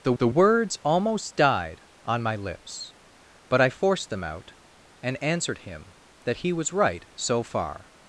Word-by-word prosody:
"The 130 Hz, -, +3 dB
the 125 Hz, -2 st, +4 dB
words 200 Hz, -, +5 dB
almost 190 Hz, +8 st, 0 dB
died 130 Hz, -, +2 dB, 0.2 s
on 115 Hz, +1 st, -1 dB
my 110 Hz, -1 st, -1 dB
lips; 100 Hz, -2 st, -10 dB, 0.6 s
but 130 Hz, 0 st, +5 dB
I 130 Hz, -, +8 dB
forced 195 Hz, +7 st, 0 dB
them 95 Hz, -5 st, -7 dB
out, -, -, -11 dB, 0.5 s
and 130 Hz, +3 st, -4 dB
answered 165 Hz, +4 st, -1 dB
him -, -, -16 dB, 0.3 s
that 120 Hz, -1 st, -2 dB
he 180 Hz, -, -2 dB
was 160 Hz, -2 st, -2 dB
right 205 Hz, +3 st, +1 dB
so 120 Hz, -2 st, 0 dB
far. -, -, -6 dB
140 Hz, 165 wpm, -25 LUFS, 120-180 Hz, 0.6 s, I